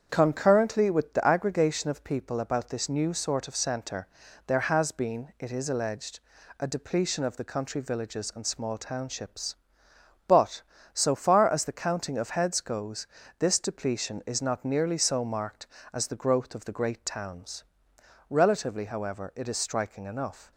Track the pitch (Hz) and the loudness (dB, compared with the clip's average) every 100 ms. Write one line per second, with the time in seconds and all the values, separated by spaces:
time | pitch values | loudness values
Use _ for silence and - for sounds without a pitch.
0 | _ - 156 151 196 202 220 220 208 165 | _ 4 4 6 8 8 6 2 4 2
1 | - - - 175 208 180 156 151 151 143 | 0 2 4 4 2 2 2 2 -4 -6
2 | - 135 - 120 113 120 - 123 - 143 | -4 -6 -2 -4 -2 -2 -2 -6 -4 0
3 | 160 170 - 135 - - - 117 - 95 | 0 -2 -2 -2 -4 -4 -4 -4 -4 -8
4 | - _ - - - 131 - 160 156 - | -8 _ -20 -20 0 0 2 2 2 -2
5 | 117 113 113 _ 123 123 135 127 113 107 | -4 -4 -10 _ -6 -6 -2 -2 -2 -6
6 | - - _ - - - 139 139 - 175 | -12 -16 _ -20 -20 -8 -4 -4 0 0
7 | 180 - 131 - 123 139 135 147 127 117 | 0 0 -2 -4 -4 -4 -2 -6 -4 -4
8 | 113 110 104 117 110 - 113 110 - 131 | -4 -6 -8 -6 -8 -4 -6 -6 -6 -6
9 | 131 - 101 - - - _ _ _ - | -6 -8 -10 -8 -10 -10 _ _ _ -20
10 | - _ - 175 107 - _ - - - | -20 _ 6 6 6 -4 _ -20 -12 0
11 | 156 135 - 190 214 156 - - 175 175 | 0 2 6 6 6 2 -2 -4 -4 -2
12 | - 131 117 - 180 - - 110 104 107 | -2 -4 -2 -2 0 -2 -4 -6 -4 -10
13 | - - - _ 160 - - - 135 117 | -12 -18 -20 _ 2 2 -2 -2 -2 -2
14 | - 107 - 123 135 123 131 139 165 165 | -4 -6 -6 -4 -2 -2 0 0 0 0
15 | - 131 117 110 107 _ - - - 123 | 0 0 -2 -4 -4 _ -20 -20 -12 -8
16 | - 113 131 127 - 113 - 104 117 117 | -6 -2 4 4 2 -10 -10 -2 -2 -2
17 | - 110 98 87 92 - _ _ _ _ | -8 -8 -8 -10 -14 -14 _ _ _ _
18 | - - _ 143 185 208 131 107 104 113 | -20 -20 _ 4 4 4 -2 -4 -6 -6
19 | 104 98 98 - 120 113 - 117 104 - | -6 -6 -10 -8 -6 -4 -2 -2 -2 -6
20 | 98 120 123 - - | -10 -6 -8 -10 -20